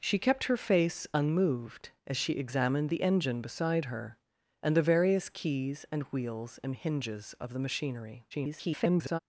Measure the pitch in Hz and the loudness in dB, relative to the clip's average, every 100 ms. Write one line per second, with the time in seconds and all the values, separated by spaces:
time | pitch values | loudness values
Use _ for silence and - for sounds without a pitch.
0 | - 196 254 269 - 240 - 185 170 - | 0 2 2 2 0 -2 4 4 4 0
1 | - 147 147 165 185 123 113 - - _ | -2 2 2 4 2 2 -4 -12 -18 _
2 | - 135 - - 127 135 127 139 147 - | -6 -4 -2 -2 -2 2 2 2 0 0
3 | 185 190 135 120 117 - 165 165 139 117 | 2 2 2 -2 -6 -2 0 0 0 -6
4 | 113 - _ _ _ _ 151 160 156 165 | -8 -14 _ _ _ _ 2 4 4 4
5 | 185 190 - - 160 139 135 143 - 151 | 4 2 0 -6 -2 -2 -2 -6 -6 -6
6 | 135 139 120 113 117 - 135 127 160 147 | -2 -4 -2 -6 -8 -8 -8 -4 -2 -2
7 | 113 107 - - - 127 135 - 147 120 | -2 -6 -10 -12 -8 -4 -2 -2 -4 -4
8 | 110 120 - 151 139 151 175 151 175 180 | -10 -14 -8 -4 -4 -4 -4 2 4 4
9 | - 165 | 2 -4